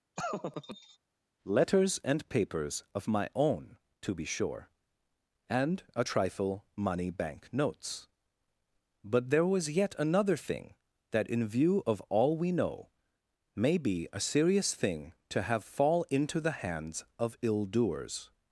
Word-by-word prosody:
Letters 190 -1 +4
and 140 +3 0
papers 75 -3 -1
of - - -5
my - - +1
own, - - 0 0.2
to - - -2
be - - -7
sure, - - -3 0.8
and 140 +10 +1
a 120 - +2
trifle 95 -2 -1
money 90 -3 -1
bank 80 -4 -7
notes. - - -2 1.0
But 125 +4 +1
there 160 +3 +6
was 185 -4 +2
yet 195 +5 +1
another 185 +5 +4
thing - - -7 0.4
that, - - +1
in 115 -1 +1
view 160 - +3
of 110 -4 +1
all 130 +10 +4
we 175 +2 0
know, 175 - -2 0.6
may 175 +4 +3
be 90 - -2
a 100 - -7
serious 175 - +4
thing 75 -4 -3 0.2
to - - 0
have 115 -4 -1
fall 160 +4 +3
into 145 +4 +1
the 160 -9 -2
hands 80 -2 -5 0.2
of 115 -1 -2
ill 105 -3 +1
doers. 115 +5 -1
125 Hz, 135 wpm, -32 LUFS, 100-165 Hz, 1.0 s, there